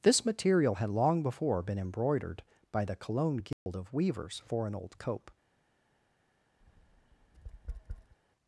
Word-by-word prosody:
This 225 +4 +8
material 185 - +4
had 110 +1 -2
long 155 +11 +4
before 130 - 0
been 100 +3 -4
embroidered 115 +9 -1 0.3
by 105 -1 0
the 105 - -5
Cologne 135 +9 -1
guild 100 -3 -7
of 95 +3 -9
weavers 170 +5 -1
for 115 -2 -2
an 105 - -5
old 95 -3 -10
cope. - - -6
115 Hz, 120 wpm, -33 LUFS, 100-155 Hz, 0.3 s, This